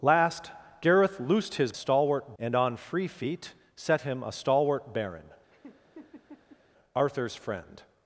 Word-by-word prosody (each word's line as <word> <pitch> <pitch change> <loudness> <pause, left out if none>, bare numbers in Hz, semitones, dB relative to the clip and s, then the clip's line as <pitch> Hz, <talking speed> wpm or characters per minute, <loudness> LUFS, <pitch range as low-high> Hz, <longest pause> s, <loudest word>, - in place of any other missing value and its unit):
Last, 165 +3 +4 0.3
Gareth 190 +3 +5
loosed 195 - +1
his 135 -6 +1
stalwart 135 -2 +1
and 115 +1 -4
on 125 -1 +3
free 180 - -4
feet 160 +3 -7 0.3
Set 155 -2 +2
him, 130 -2 -5
a - - -7
stalwart 140 +1 +1
Baron, 90 -8 -5 1.7
Arthur's - - -1
friend. - - -9
145 Hz, 120 wpm, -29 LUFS, 125-170 Hz, 1.7 s, Gareth